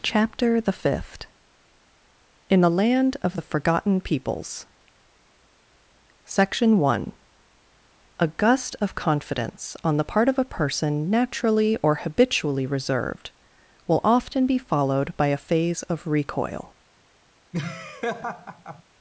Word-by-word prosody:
CHAPTER 230 +2 +2
THE 205 -4 -1
FIFTH - - -4 1.2
IN 190 -1 +6
THE 175 -1 +6
LAND 255 +9 +3
OF 180 +1 -2
THE 165 - -4
FORGOTTEN 165 +5 +1
PEOPLES 155 -7 -5 1.6
Section 210 +2 +3
one 140 -2 +1 1.1
A 170 - +2
gust 245 +10 +1
of 205 -3 -2
confidence 145 -6 -3
on 160 -3 +1
the 150 - +1
part 220 - +2
of 265 0 +1
a 260 - +3
person 150 - -2
naturally 220 -2 +2
or 150 0 +4
habitually 155 - +1
reserved 135 -2 -3 0.6
will 160 - +4
often 250 +3 +3
be 265 -1 +2
followed 145 - 0
by 145 - +2
a 140 0 -1
phase 170 0 0
of 170 -2 -6
recoil. 150 -2 -3
175 Hz, 110 wpm, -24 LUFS, 150-225 Hz, 1.6 s, IN